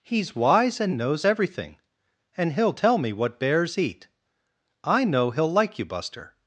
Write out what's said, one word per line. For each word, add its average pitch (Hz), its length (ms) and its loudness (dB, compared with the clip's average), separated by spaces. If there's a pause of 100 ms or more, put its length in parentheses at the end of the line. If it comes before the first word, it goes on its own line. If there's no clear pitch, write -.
He's 220 340 -4
wise 196 440 2
and 185 180 -2
knows 139 280 -2
everything, 190 540 -2 (600)
and 170 160 0
he'll 202 200 2
tell 220 260 2
me 120 140 -2
what 117 280 -4
bears 160 380 0
eat. 143 300 -6 (760)
I 220 200 2
know 127 260 2
he'll 156 220 0
like 202 260 0
you, 101 80 -6
Buster." - 500 -12 (100)